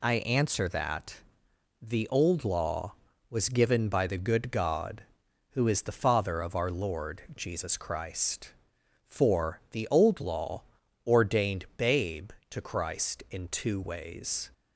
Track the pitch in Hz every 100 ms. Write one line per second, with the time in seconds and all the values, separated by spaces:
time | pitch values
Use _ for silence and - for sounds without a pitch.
0 | 120 117 - 127 147 - 92 85 76 76
1 | - - - _ _ _ _ _ 110 113
2 | 110 135 160 175 113 87 80 82 87 -
3 | _ _ _ 117 - 123 117 120 107 98
4 | 92 95 95 113 123 110 82 80 85 107
5 | - _ _ _ _ 131 117 104 - -
6 | 135 117 98 85 85 92 90 87 101 82
7 | 76 80 - 151 - 85 87 - - 80
8 | 82 - - - - - _ _ _ _
9 | _ - 127 90 80 - _ 110 110 151
10 | 220 196 95 80 82 92 - _ _ _
11 | - 120 107 110 101 95 - - 117 139
12 | 92 78 101 - _ 107 - 101 82 80
13 | - - - 95 90 - 117 98 87 85
14 | 80 90 - - - _ _